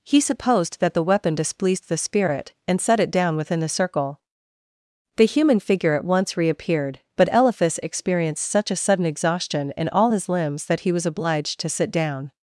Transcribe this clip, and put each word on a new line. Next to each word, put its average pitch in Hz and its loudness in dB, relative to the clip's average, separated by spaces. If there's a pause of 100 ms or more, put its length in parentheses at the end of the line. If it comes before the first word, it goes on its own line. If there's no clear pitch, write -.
He - 4
supposed 240 0
that 175 0
the 170 0
weapon 175 2
displeased 185 -2
the 165 -2
spirit, 180 -2 (140)
and 180 0
set 226 2
it 160 0
down 175 0
within 160 -2
the 160 -2
circle. 147 -4 (960)
The 226 8
human 285 4
figure 180 0
at 147 -2
once 185 0
reappeared, 156 -2 (160)
but 185 4
Eliphas 233 2
experienced 165 -4
such 208 0
a 190 -2
sudden 185 0
exhaustion 156 -2
in 160 -2
all 220 2
his 202 -2
limbs 156 -2
that 165 -2
he 180 0
was 170 -2
obliged 160 -2
to 160 -6
sit - -2
down. 143 -4 (220)